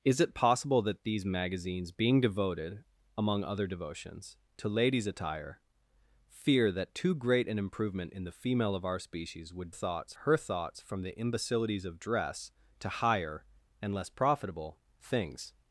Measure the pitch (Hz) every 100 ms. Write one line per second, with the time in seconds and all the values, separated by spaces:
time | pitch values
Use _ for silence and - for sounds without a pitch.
0 | 135 131 - - 120 127 143 127 104 98
1 | 113 107 95 92 90 92 90 90 87 -
2 | 113 131 120 98 95 85 80 101 - _
3 | _ - 107 101 95 101 98 87 80 -
4 | - 85 - - _ - 107 107 123 131
5 | 101 - 82 78 71 - _ _ _ _
6 | _ _ _ - - 131 110 90 92 -
7 | 180 160 120 123 120 107 98 - 107 95
8 | 85 98 90 - 123 123 107 98 92 92
9 | - 85 82 85 82 87 85 - 95 85
10 | - - - 156 - 90 82 - - 98
11 | 92 - 117 117 - 117 110 101 90 82
12 | - 113 76 - - _ _ _ 98 -
13 | 117 107 78 76 _ - _ _ 104 101
14 | 90 - 131 147 101 82 78 - _ _
15 | - 123 82 64 - _ _